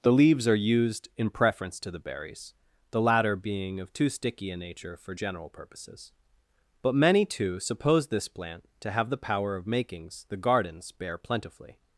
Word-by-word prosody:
The 120 - +7
leaves 140 -1 +7
are 110 - +7
used 115 +1 +1
in 115 -2 0
preference - - +1
to - - -8
the - - -10
berries, - - -11 0.4
the 110 - +1
latter 115 -2 +4
being 95 -1 -6
of 95 0 -12
too 145 - +2
sticky 120 -7 -5
a 90 - -8
nature 85 0 -12
for 95 - -12
general 90 -5 -7
purposes.... - - -16 0.7
But 130 +1 +1
many, 175 +8 +7
too, 95 - -3
suppose 145 +8 +2
this 105 -3 -3
plant 85 -2 -13
to 105 - -7
have 115 +2 0
the 140 - -2
power 100 -2 -2
of 90 - -12
makings 95 -8 -5
the 100 - -7
gardens 95 -6 0
bear - - -8
plentifully. - - -7
105 Hz, 180 wpm, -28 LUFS, 95-120 Hz, 0.7 s, The